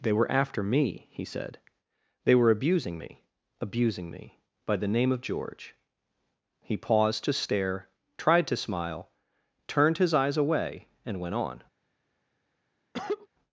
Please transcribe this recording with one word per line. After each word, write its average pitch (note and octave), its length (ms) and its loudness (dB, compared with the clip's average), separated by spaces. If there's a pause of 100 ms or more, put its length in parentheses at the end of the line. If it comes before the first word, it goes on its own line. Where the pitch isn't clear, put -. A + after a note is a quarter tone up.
"They A#2 120 2
were A2+ 180 2
after C3+ 320 0
me," A2+ 480 -2
he - 140 -8
said. - 340 -8 (640)
"They B2 100 6
were A#2+ 160 6
abusing A2+ 480 0
me - 260 -14 (360)
abusing G#2 500 -2
me... - 300 -14 (260)
by G#2+ 100 2
the G2 120 -2
name A#2+ 240 2
of B2+ 100 -2
George." - 540 -8 (880)
'He G#2+ 120 -2
paused G#2+ 480 2
to C#3+ 100 0
stare, F#2+ 540 -2 (300)
tried E3+ 300 4
to A#2 100 0
smile, E2+ 520 -6 (580)
turned D#3 320 2
his F3 120 2
eyes C#3+ 260 2
away C#3+ 500 -2 (180)
and G2+ 140 -4
went F2 160 -4
on. C#2 260 -4 (1900)